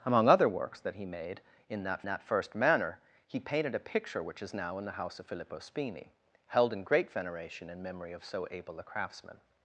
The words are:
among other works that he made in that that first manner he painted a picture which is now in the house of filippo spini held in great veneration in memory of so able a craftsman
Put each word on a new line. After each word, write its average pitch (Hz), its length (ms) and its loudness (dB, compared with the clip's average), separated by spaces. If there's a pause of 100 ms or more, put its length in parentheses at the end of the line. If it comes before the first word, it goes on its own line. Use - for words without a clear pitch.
among 117 220 8
other 165 220 10
works 85 300 -4
that 90 160 -6
he 101 100 -8
made 87 360 -8 (280)
in 104 140 -4
that 92 220 -2
that 98 180 -4
first - 340 0
manner 110 440 4 (280)
he 131 120 -4
painted 147 360 -2
a 104 40 0
picture - 420 -4
which 85 220 -8
is 98 100 -8
now 95 240 -4
in 101 80 -6
the 101 60 -6
house 90 280 -6
of 92 60 -14
filippo 82 340 -8
spini 120 500 -8 (380)
held 120 260 4
in 98 100 -6
great 156 280 4
veneration 85 580 -6
in 90 120 -10
memory 90 300 -8
of 87 140 -12
so 92 260 -4
able 87 280 -10
a 82 40 -12
craftsman - 540 -8 (280)